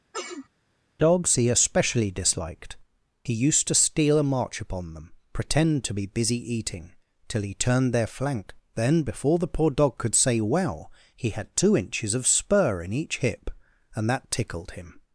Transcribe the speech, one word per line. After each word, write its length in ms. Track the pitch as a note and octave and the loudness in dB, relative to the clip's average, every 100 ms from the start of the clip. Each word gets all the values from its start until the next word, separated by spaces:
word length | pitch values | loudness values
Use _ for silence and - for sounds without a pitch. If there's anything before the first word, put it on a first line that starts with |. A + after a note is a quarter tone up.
| _ A4 F4 E4+ - _ _ _ _ - | _ -14 -12 -14 -16 _ _ _ _ 2
Dogs 340 | D#3 F3+ E3+ | 4 4 2
he 140 | - A#2+ | 2 4
especially 640 | A#2+ - F#3 - A#2+ G#2 | 2 2 0 2 0 0
disliked. 640 | F#2 F#2 - E2 D#2+ - - - _ _ _ | -2 -2 -2 -6 -12 -16 -18 -20 _ _ _
He 80 | - | -6
used 340 | A2+ C3+ - - | 0 2 2 0
to 60 | |
steal 440 | E3 - - D3 D3+ | 2 2 2 4 4
a 40 | |
march 380 | C#3+ C3 A2 - | 2 0 -2 -6
upon 320 | G#2+ F#2 F2 | -6 -6 -6
them, 200 | D#2+ D#2+ - _ | -12 -16 -20 _
pretend 500 | - - C#3+ D#3+ D3+ | -6 0 2 4 2
to 100 | - | -2
be 100 | G2+ | -6
busy 320 | G2 A#2 A#2 A#2+ | -4 -2 -2 -2
eating, 560 | A#2 A#2 - F2+ D#2+ - _ _ - | -4 -6 -6 -10 -14 -20 _ _ -6
till 140 | A2+ | -4
he 140 | G2+ | -4
turned 400 | F#2+ - B2+ B2+ | -2 2 4 2
their 100 | A#2+ | 2
flank, 480 | A2+ - C3+ B2 - - _ | -2 -2 -4 -4 -8 -20 _
then, 300 | - A#2 E3 | -2 2 2
before 340 | B2+ - C3+ E3+ | 2 -2 0 2
the 80 | F3 | 0
poor 240 | - D#3 | 0 0
dog 260 | C3 C#3+ - | 2 0 2
could 200 | A2+ - | -2 2
say 240 | C3 A#2 | 2 2
"well," 500 | G#2+ D#3+ E3+ D#2 F2 - _ | 2 0 0 -4 -12 -20 _
he 160 | _ A#2 | _ -4
had 240 | G#2+ G2 | -4 -4
two 220 | - F#3+ F3+ | 2 4 4
inches 380 | F#2 - G#2+ | 0 -6 -4
of 120 | A#2 B2 | -2 0
spur 560 | - - G3+ D#3 F#2 | 0 2 2 2 0
in 120 | F2 | -4
each 240 | A#2+ - - | -6 -4 -2
hip; 320 | B2 - - - _ _ _ | -2 -2 -8 -10 _ _ _
and 140 | - G#2+ | -4 -2
that 240 | B2+ _ | -2 _
tickled 380 | - A2 E2+ E2+ | -4 -4 -8 -10
him. 320 | - E2+ - _ | -14 -16 -20 _